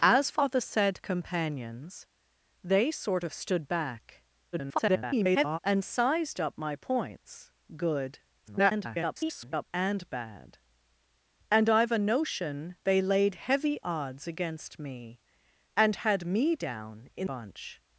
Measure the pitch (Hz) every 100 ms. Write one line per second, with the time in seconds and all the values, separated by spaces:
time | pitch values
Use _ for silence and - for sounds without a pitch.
0 | 175 262 277 - 269 254 - 220 202 190
1 | - 180 - 180 160 143 117 117 160 -
2 | - _ _ _ _ _ 175 196 269 -
3 | - 185 165 - - 180 143 175 147 117
4 | - - _ _ _ 165 139 - 208 185
5 | 123 247 185 185 294 160 202 196 - -
6 | 240 330 320 - 156 - 151 147 - 254
7 | 135 98 - - - _ _ 156 170 147
8 | 135 - _ _ - 196 196 214 117 170
9 | 160 - 320 - 123 156 - 180 185 202
10 | 175 127 113 98 64 - _ _ _ _
11 | _ _ _ _ _ 220 220 220 233 226
12 | 202 247 320 - 160 143 165 180 - 190
13 | 185 196 202 190 - 277 294 294 180 160
14 | 135 131 - 160 170 160 - - 147 123
15 | 117 117 _ _ _ _ _ - 214 208
16 | 220 196 170 196 302 320 143 113 107 110
17 | 131 - 185 131 107 - - - _